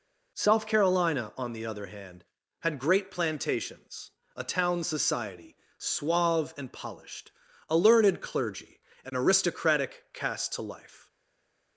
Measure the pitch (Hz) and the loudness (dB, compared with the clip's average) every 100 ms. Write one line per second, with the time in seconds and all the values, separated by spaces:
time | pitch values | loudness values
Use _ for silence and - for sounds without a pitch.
0 | _ _ _ - 202 220 - 214 190 185 | _ _ _ 0 4 4 4 2 4 4
1 | 170 143 107 - 123 113 113 104 98 101 | 2 0 -4 -6 -6 -4 -6 -6 -8 -10
2 | 95 90 - _ _ _ 165 143 135 190 | -12 -14 -20 _ _ _ -4 -2 2 2
3 | 190 - 160 156 - 123 - 87 _ - | 0 -2 -2 -2 -2 -2 -2 -12 _ -16
4 | - _ _ - 135 185 180 175 160 151 | -16 _ _ -10 -4 0 0 0 -2 -2
5 | - 135 110 87 82 _ _ _ - - | 0 0 -4 -8 -16 _ _ _ -4 -2
6 | 147 170 170 165 147 - 131 - 120 92 | 0 2 4 2 0 -8 -10 -8 -10 -10
7 | - - - _ _ - _ 165 202 233 | -14 -16 -16 _ _ -20 _ 4 6 8
8 | 208 165 - 143 117 98 - - _ - | 6 2 -4 -2 -2 -6 -14 -20 _ -18
9 | 131 131 139 190 175 - 160 151 135 - | -6 0 4 4 2 0 2 2 -2 -8
10 | _ - 135 107 - - 107 87 - - | _ -6 -6 -4 -6 -6 -6 -8 -16 -20
11 | - _ _ _ _ _ _ | -20 _ _ _ _ _ _